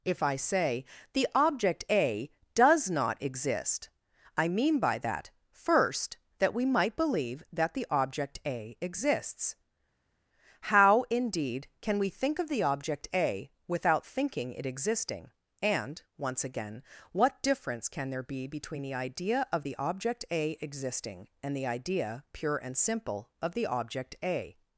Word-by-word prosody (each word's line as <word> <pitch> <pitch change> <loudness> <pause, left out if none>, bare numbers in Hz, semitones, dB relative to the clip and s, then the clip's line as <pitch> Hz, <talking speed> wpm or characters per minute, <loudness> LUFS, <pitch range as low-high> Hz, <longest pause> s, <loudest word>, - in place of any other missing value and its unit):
If 180 -3 -1
I 140 -2 +3
say, 135 - +1 0.3
"The 270 -2 +3
object 265 - +4
A 150 - +2 0.2
does 275 - +8
not 130 -10 0
exist," 130 -2 -1 0.5
I 160 +1 +4
mean 270 - +3
by - - +2
that, - - -4 0.2
first, 335 -2 +3 0.2
that 190 +2 +3
we 245 +2 +1
might 235 -4 +3
believe 155 - 0
that 165 -1 0
the 255 -3 -2
object 135 +2 0
A 120 -5 -6
exists: 185 - -1 1.1
how, 205 +3 +9
indeed, 165 - -1 0.2
can 210 -2 +1
we 195 -1 +2
think 275 - -2
of 345 -3 -1
the 275 -9 0
object 140 +1 -1
A 135 - 0 0.2
without 165 -3 +2
thinking 265 - -3
it 135 - -7
existing, 140 - -2 0.3
and, 195 -7 0
once 130 -2 -2
again, 120 -2 -7 0.3
what 250 +9 +3
difference 270 - 0
can 135 -1 -5
there 130 -1 -4
be 130 0 -7
between 150 0 -8
the 135 0 -6
idea 180 - -1
of 165 -4 0
the 140 -3 -7
object 195 +11 -2
A 155 -2 0
existing 125 -9 -6
and 140 0 -3
the 135 -1 -3
idea 125 - -3
pure 150 -2 -1
and 130 0 -9
simple 180 - 0
of 165 +1 -1
the 225 +3 -1
object 125 - -4
A? 180 -1 -3
160 Hz, 150 wpm, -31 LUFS, 130-220 Hz, 1.1 s, how